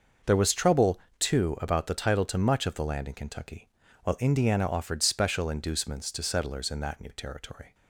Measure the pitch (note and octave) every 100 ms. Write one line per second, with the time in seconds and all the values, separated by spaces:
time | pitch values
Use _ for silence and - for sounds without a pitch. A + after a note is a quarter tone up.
0 | _ _ - G2 G2 - F3+ D3+ G2+ -
1 | - _ - C#3+ E2+ D2 - E2 - F2
2 | A2 G#2 F#2 F#2 G#2 C3+ F#2 - D2+ C#2+
3 | C2+ C2+ D2 - - - _ _ _ _
4 | - F2+ B2+ C3+ A#2 G#2 F#2+ E2+ - D#2
5 | - - G2+ - D#2+ D#2 E2 D#2 - C#2
6 | - - D#2 F2+ C#2+ C2+ - D2 D2 -
7 | - - C2+ C#2+ - - - _